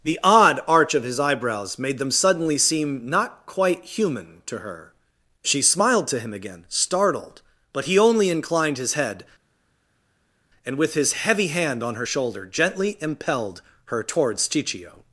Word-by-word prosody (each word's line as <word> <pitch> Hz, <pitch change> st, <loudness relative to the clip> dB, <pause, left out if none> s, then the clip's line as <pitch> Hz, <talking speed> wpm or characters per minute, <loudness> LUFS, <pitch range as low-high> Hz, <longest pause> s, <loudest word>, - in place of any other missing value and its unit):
The 155 Hz, +1 st, -3 dB
odd 205 Hz, +3 st, +7 dB
arch 160 Hz, -1 st, +4 dB
of -, -, +1 dB
his 125 Hz, +2 st, -6 dB
eyebrows 120 Hz, -9 st, -2 dB
made 135 Hz, +1 st, -5 dB
them 135 Hz, -1 st, -4 dB
suddenly 165 Hz, 0 st, +2 dB
seem 145 Hz, -5 st, +1 dB
not 200 Hz, -, -2 dB
quite 185 Hz, -2 st, -1 dB
human 125 Hz, -, -5 dB
to -, -, -8 dB
her. -, -, -15 dB, 0.5 s
She 140 Hz, -, +2 dB
smiled 205 Hz, -, +4 dB
to -, -, -2 dB
him 115 Hz, -2 st, -11 dB
again, 95 Hz, -4 st, -14 dB
startled. 185 Hz, -, -1 dB, 0.3 s
But -, -, -5 dB
he 190 Hz, -, +2 dB
only 215 Hz, -2 st, +5 dB
inclined 160 Hz, -3 st, -1 dB
his 125 Hz, -3 st, -1 dB
head, -, -, -4 dB, 1.4 s
and 125 Hz, +2 st, -7 dB
with 155 Hz, 0 st, 0 dB
his 145 Hz, -3 st, +2 dB
heavy 210 Hz, -3 st, +1 dB
hand 150 Hz, -7 st, -2 dB
on 120 Hz, -1 st, -6 dB
her 120 Hz, +1 st, -6 dB
shoulder 115 Hz, -6 st, -4 dB
gently 190 Hz, -, -1 dB
impelled 130 Hz, -, -5 dB, 0.2 s
her -, -, -5 dB
towards -, -, -1 dB
Ciccio. -, -, -5 dB
150 Hz, 160 wpm, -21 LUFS, 120-185 Hz, 1.4 s, odd